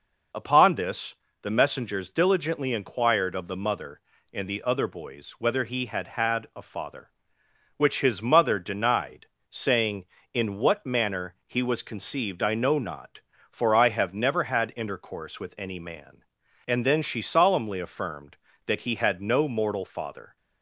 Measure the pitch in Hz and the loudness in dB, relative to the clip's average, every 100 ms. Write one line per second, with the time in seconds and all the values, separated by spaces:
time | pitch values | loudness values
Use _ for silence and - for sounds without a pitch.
0 | _ _ _ - - 147 190 123 90 107 | _ _ _ -12 6 8 8 6 -4 -6
1 | - - _ _ 104 110 139 - 110 98 | -12 -16 _ _ -2 4 4 2 -4 -4
2 | 92 - 185 190 147 160 131 113 - - | -4 0 2 2 0 -4 -2 -4 -6 0
3 | 117 110 92 92 87 95 104 92 73 73 | 2 4 0 -4 -6 -4 -2 -4 -8 -16
4 | _ _ _ 104 98 101 123 131 110 87 | _ _ _ -8 -6 -4 -2 -2 -2 -6
5 | 73 71 - - 117 127 107 127 120 104 | -12 -14 -18 -2 -2 0 -4 -6 -4 -6
6 | 90 - 113 117 110 107 - 90 73 69 | -6 -2 0 -2 -4 -18 -10 -10 -8 -12
7 | - _ _ _ _ _ _ _ 143 - | -20 _ _ _ _ _ _ _ 0 4
8 | 135 95 113 156 147 101 90 101 117 117 | 0 0 4 4 6 -2 -2 -2 2 2
9 | 71 - - _ _ - - 120 110 101 | -2 -14 -20 _ _ -4 2 2 2 -2
10 | - _ _ 123 113 101 135 208 131 123 | -10 _ _ -2 -2 2 2 2 -2 0
11 | 107 95 90 _ _ 123 123 117 - 107 | 0 -2 -6 _ _ -4 -2 -2 -4 -8
12 | - 139 107 87 107 110 131 151 98 71 | -6 -4 -6 -2 -2 0 0 0 -2 -10
13 | - - _ _ _ - 117 110 120 110 | -14 -20 _ _ _ 0 4 6 6 4
14 | 95 98 123 170 117 123 110 - 110 95 | -2 0 0 0 -2 -2 -2 -4 -6 -6
15 | - 90 78 - 90 - 95 90 85 80 | -10 -12 -12 -10 -10 -8 -8 -8 -10 -14
16 | 69 73 _ _ _ _ - 123 120 156 | -16 -20 _ _ _ _ -2 0 2 2
17 | 151 117 - 160 185 175 107 95 87 - | 0 -4 0 4 4 4 -2 -4 -6 -4
18 | 92 73 71 - _ _ - 107 120 110 | -6 -6 -14 -20 _ _ -4 -2 -2 0
19 | 110 90 104 127 151 113 107 101 92 - | 0 0 0 0 0 0 0 -2 -6 -8
20 | 73 60 52 _ _ _ | -8 -10 -20 _ _ _